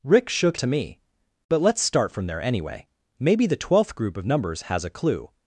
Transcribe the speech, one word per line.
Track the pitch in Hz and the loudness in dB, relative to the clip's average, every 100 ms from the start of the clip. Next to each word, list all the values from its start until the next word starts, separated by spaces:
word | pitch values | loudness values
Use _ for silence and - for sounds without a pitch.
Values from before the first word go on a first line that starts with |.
Rick | 135 226 247 | 6 4 4
shook | - 175 - | 0 0 0
to | 123 | -2
me. | 143 92 - _ _ _ _ _ | -2 -4 -12 _ _ _ _ _
But | 160 | 2
let's | 185 226 | 4 2
start | - 147 104 | 0 0 0
from | - 90 | -2 -6
there, | 82 | -4
anyway. | 117 113 76 55 _ _ _ _ | -2 -2 -4 -12 _ _ _ _
Maybe | 139 220 226 | 0 2 2
the | 156 | -2
twelfth | - 190 220 | 2 2 2
group | - 104 95 | -4 -6 -4
of | 92 | -2
numbers | 143 90 80 | -2 -2 -8
has | - 90 | -4 -4
a | 85 | -4
clue." | - 165 90 - _ | -4 -2 -2 -8 _